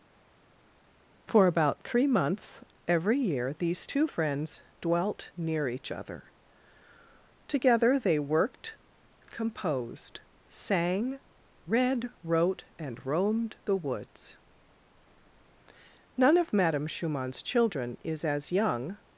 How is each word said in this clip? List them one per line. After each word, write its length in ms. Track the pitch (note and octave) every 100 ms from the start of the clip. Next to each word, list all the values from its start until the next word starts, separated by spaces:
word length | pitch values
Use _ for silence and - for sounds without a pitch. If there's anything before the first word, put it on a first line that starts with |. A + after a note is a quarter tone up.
| _ _ _ _ _ _ _ _ _ _ _ _ -
For 180 | A3 F#3
about 360 | E3 D3+ -
three 240 | - A#3+ C#4+
months 560 | A3+ C#3+ G3+ - - - _ -
every 320 | E3+ F3+ C4+
year 340 | A#3 C3+ B2
these 340 | D3+ E3+ F3+
two 220 | - C4+
friends 560 | D4+ - D#3 C#3+ D#3 - - _
dwelt 480 | E3+ E3+ G3 - - -
near 320 | D#3+ D#3 C#3
each 200 | B2+ -
other. 340 | F2 G2+ E2 - _ _ _ _ - - - - - _ _ -
Together 500 | C4+ C4 A#3 A#3 C4+
they 220 | G3+ D3+
worked, 560 | C#3+ D#3 G#3+ - - - _ _ _ _ -
composed, 920 | - A3+ - F3+ C3+ A#2 - - - _ _ _
sang, 680 | - - F#3 F3 F#3+ B3 C4+ _ _ _ _ D#3
read, 440 | A3+ B3+ C4 A#3+ -
wrote 440 | E3 E3 F3+ F#3+ - -
and 260 | C3+ A#2+ B2+
roamed 500 | D#3 G3+ A3+ A3+ -
the 120 | - G3
woods. 600 | D#3 A2 - - - - _ _ _ _ _ _ _ _ _ _ _ _ - - - _ _ -
"None 180 | B3+ F4
of 160 | E4
Madame 340 | G3+ F3 D3+ D3+
Schumann's 560 | - E3 C#3+ B2+ C3
children 540 | - A#3+ A#3 C#3+ A#2+ A#2+
is 220 | - D#3 D#3+
as 260 | D3 -
young 460 | F3+ G#3+ A#2+ C#3 G3+ _